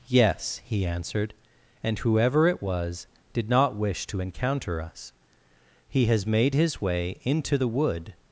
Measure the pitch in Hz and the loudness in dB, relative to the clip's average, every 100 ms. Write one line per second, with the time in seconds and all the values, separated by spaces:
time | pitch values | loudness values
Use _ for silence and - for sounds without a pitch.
0 | - 123 107 87 - - - 107 90 85 | 4 4 4 2 -8 -12 -4 -2 0 -2
1 | 85 107 107 - _ _ _ _ 113 110 | -4 -4 -4 -8 _ _ _ _ -4 0
2 | 120 110 123 147 165 - 98 90 87 87 | 2 4 4 4 2 0 -2 -2 -2 -6
3 | - _ _ 120 110 123 139 107 104 92 | -14 _ _ -4 2 2 2 0 -2 -2
4 | - 98 92 - 127 139 - 82 80 - | -6 -4 -6 -4 -4 -2 -4 -6 -6 -14
5 | - _ _ _ _ _ _ _ _ 135 | -20 _ _ _ _ _ _ _ _ 0
6 | 117 110 98 110 131 139 165 - 95 87 | 4 2 2 2 2 2 0 0 -2 0
7 | 87 - 123 156 - 139 127 120 151 85 | -2 -4 -2 -2 0 0 0 0 -2 -2
8 | 82 - _ | -8 -18 _